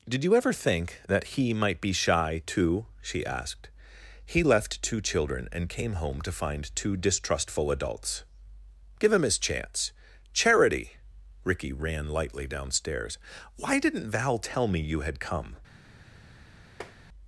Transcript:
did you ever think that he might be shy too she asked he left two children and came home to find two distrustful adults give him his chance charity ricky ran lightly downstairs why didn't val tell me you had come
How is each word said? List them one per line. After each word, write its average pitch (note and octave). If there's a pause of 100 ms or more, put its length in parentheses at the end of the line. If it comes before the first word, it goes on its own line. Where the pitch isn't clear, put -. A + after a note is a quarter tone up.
did C3
you F3+
ever B3
think F2
that -
he B2
might G#2
be G2
shy E2
too F#2 (160)
she -
asked - (560)
he E3+
left A#2+
two A2
children C2+
and E2+
came G2+
home C#2+
to F#2
find D2
two G2+
distrustful E2+
adults C2+ (760)
give G#3+
him F#3+
his A2
chance - (420)
charity A#2 (500)
ricky D#2+
ran D2+
lightly D2+
downstairs C2+ (400)
why C4+
didn't C4+
val A#2+
tell A#2+
me F2
you D#2
had D2
come B1+ (1700)